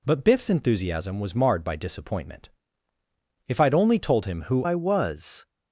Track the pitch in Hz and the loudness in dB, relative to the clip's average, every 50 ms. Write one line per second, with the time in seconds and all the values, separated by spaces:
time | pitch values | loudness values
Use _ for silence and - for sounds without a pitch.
0 | _ 143 160 143 - 214 254 254 - - 196 143 - 123 113 92 92 87 82 80 | _ 0 -2 4 6 4 4 4 4 0 0 2 2 2 2 2 0 -2 -4 -4
1 | 80 98 95 101 104 95 87 120 131 131 104 87 80 87 78 76 - 90 - - | -4 -6 -6 -6 -6 -4 0 2 2 2 2 0 -2 -6 -6 -4 -6 -6 -6 -8
2 | 76 - 107 90 69 - 71 - - - _ _ _ _ _ _ _ _ _ _ | -6 -6 -6 -6 -6 -10 -16 -18 -20 -20 _ _ _ _ _ _ _ _ _ _
3 | _ _ _ _ _ _ _ _ _ - 123 - 151 135 131 165 208 226 233 214 | _ _ _ _ _ _ _ _ _ -6 0 2 4 4 4 4 4 4 2 2
4 | - - 135 110 104 101 87 85 78 - 127 127 123 175 175 175 165 185 202 190 | 2 2 0 2 2 -2 -6 -6 -4 -2 -2 0 0 -2 -2 -2 -2 0 0 0
5 | 127 85 76 78 - - - - - _ _ _ _ _ | 0 -2 -4 -6 -6 -6 -6 -6 -8 _ _ _ _ _